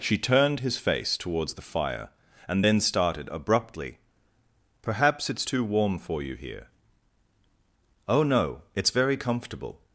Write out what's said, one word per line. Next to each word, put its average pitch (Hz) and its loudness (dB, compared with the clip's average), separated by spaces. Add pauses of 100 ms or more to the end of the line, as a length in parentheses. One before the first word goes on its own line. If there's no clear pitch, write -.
She 107 0
turned 139 4
his 127 -2
face - 0
towards 82 -2
the - -14
fire, 62 -4 (380)
and 95 2
then 107 4
started 82 0
abruptly. 78 -2 (840)
"Perhaps 139 0
it's - -6
too 127 -2
warm 104 2
for 80 -4
you 67 -6
here?" 58 -12 (1400)
"Oh 123 4
no, 92 0 (120)
it's 95 0
very 131 2
comfortable." 120 -4 (140)